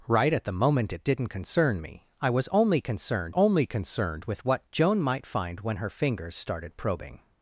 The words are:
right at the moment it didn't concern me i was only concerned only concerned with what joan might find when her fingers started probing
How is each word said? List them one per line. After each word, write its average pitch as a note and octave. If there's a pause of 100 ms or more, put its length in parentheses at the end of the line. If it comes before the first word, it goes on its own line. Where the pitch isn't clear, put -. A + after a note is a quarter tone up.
right A#2+
at C3
the G#2
moment A#2
it F2
didn't C3
concern G#2
me - (140)
i C3+
was B2+
only G3
concerned F#2
only F#3+
concerned F#2
with G#2
what B2+
joan F#3+
might C3
find F2+
when G#2+
her G2
fingers F2+
started E2
probing - (220)